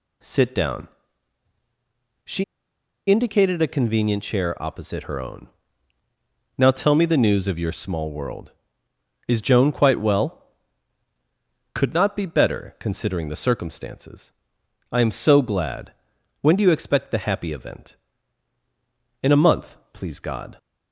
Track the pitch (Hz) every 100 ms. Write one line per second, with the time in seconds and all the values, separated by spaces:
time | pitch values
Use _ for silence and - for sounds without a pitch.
0 | _ _ - - 123 - 76 55 - _
1 | _ _ _ _ _ _ _ _ _ _
2 | _ _ - - 196 _ _ _ _ _
3 | - 214 233 214 190 175 160 143 117 110
4 | 107 101 - 104 87 - 78 - 78 82
5 | - 69 62 50 - _ _ _ _ _
6 | _ _ _ _ _ - 131 131 151 147
7 | 170 156 110 101 95 82 85 - - 85
8 | 78 73 69 52 - _ _ _ _ _
9 | _ _ - 117 117 123 139 143 139 -
10 | 107 101 143 - _ _ _ _ _ _
11 | _ _ _ _ _ _ _ - 131 165
12 | 202 - 185 156 104 62 - _ 110 95
13 | 104 87 78 76 - 120 85 - 58 -
14 | - - - _ _ _ _ _ _ 123
15 | 117 - - 143 117 98 76 55 - _
16 | _ _ _ _ 143 190 196 160 - 139
17 | - 107 - 95 82 71 - 50 - _
18 | _ _ _ _ _ _ _ _ _ _
19 | _ _ 135 147 165 82 - - _ -
20 | 87 73 78 64 50 - _ _ _